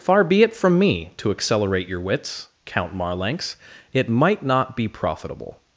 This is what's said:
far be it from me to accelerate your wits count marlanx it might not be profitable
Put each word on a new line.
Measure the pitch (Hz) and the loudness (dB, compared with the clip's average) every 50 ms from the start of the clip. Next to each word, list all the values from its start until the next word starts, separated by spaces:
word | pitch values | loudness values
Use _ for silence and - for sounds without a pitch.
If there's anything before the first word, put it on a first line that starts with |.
far | - - 185 208 196 | 2 4 4 4 4
be | 160 190 202 | 4 6 4
it | 226 220 - | 4 4 2
from | - - 185 175 175 | 0 2 4 4 4
me | 202 190 107 85 80 - - | 4 4 2 0 -4 -10 -16
to | - - 110 | -4 -2 -2
accelerate | 95 - - - 117 107 104 98 95 92 90 | -2 -2 0 0 2 2 2 2 0 -2 -2
your | 87 95 87 | -4 -6 -6
wits | 90 95 113 143 - - - - - _ _ _ _ | -2 -2 -2 -2 -4 -10 -12 -12 -16 _ _ _ _
count | - - 104 90 80 92 | -4 -2 -2 -2 -2 -4
marlanx | 92 87 87 90 90 92 107 143 - - - - _ - - - - - _ | -6 -4 -4 -2 -2 -2 -4 -4 -6 -8 -12 -14 _ -20 -20 -20 -20 -20 _
it | - 131 127 117 | -2 -2 0 0
might | 113 120 151 185 214 - - | 2 2 4 2 2 0 0
not | 135 131 131 131 - 117 | 0 0 0 0 -2 -4
be | - 113 | -6 -6
profitable | 104 - - - 87 78 - - 76 71 - - 50 50 _ _ _ _ | -6 -4 -4 -4 -4 -4 -4 -8 -12 -12 -12 -12 -16 -16 _ _ _ _